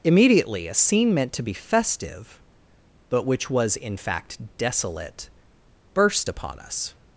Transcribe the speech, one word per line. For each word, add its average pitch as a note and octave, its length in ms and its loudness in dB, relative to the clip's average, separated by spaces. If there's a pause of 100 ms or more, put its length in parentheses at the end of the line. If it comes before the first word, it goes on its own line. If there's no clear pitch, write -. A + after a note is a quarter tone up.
Immediately E3+ 640 4
a - 60 -10
scene A3+ 400 2
meant C3 200 0
to C3+ 100 -6
be A2 100 -4
festive, - 880 -4 (680)
but A#2+ 160 0
which B2+ 260 0
was, A#2 240 0
in G#2 220 -8
fact, - 420 -6 (180)
desolate, F2+ 760 -6 (640)
burst G3+ 360 2
upon - 320 -10
us. - 340 -10 (220)